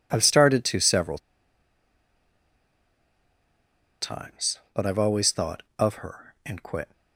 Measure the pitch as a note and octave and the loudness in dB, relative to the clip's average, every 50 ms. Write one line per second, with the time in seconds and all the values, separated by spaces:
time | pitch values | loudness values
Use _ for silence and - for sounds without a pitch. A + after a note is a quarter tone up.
0 | _ _ - A2 - - - D3+ D3 C#3+ C3+ B2 A#2+ - - F#2 - - - F#2+ | _ _ -2 2 2 6 6 8 6 6 4 2 -2 -2 -2 0 0 2 2 0
1 | E2+ D#2+ D2+ D2+ _ _ _ _ _ _ _ _ _ _ _ _ _ _ _ _ | -2 -2 -8 -10 _ _ _ _ _ _ _ _ _ _ _ _ _ _ _ _
2 | _ _ _ _ _ _ _ _ _ _ _ _ _ _ _ _ _ _ _ _ | _ _ _ _ _ _ _ _ _ _ _ _ _ _ _ _ _ _ _ _
3 | _ _ _ _ _ _ _ _ _ _ _ _ _ _ _ _ _ _ _ _ | _ _ _ _ _ _ _ _ _ _ _ _ _ _ _ _ _ _ _ _
4 | - - - - - - _ - - - - - _ _ _ - G2+ G2 F#2+ G#2+ | -12 -12 -10 -12 -14 -18 _ -8 -6 -6 -6 -8 _ _ _ -4 -2 0 0 2
5 | G#2 G#2+ G#2 G#2 G2+ - - - F2 D#2+ E2 - - _ _ - G#2+ G#2+ - - | 2 2 2 2 0 0 0 -2 -4 -4 -6 -10 -16 _ _ 0 0 0 0 -4
6 | - E2 - - - - _ _ _ - G2 F2 _ - - E2 D2 _ _ _ | -14 -16 -16 -18 -20 -20 _ _ _ -12 -12 -12 _ -8 -8 -8 -8 _ _ _
7 | _ _ _ | _ _ _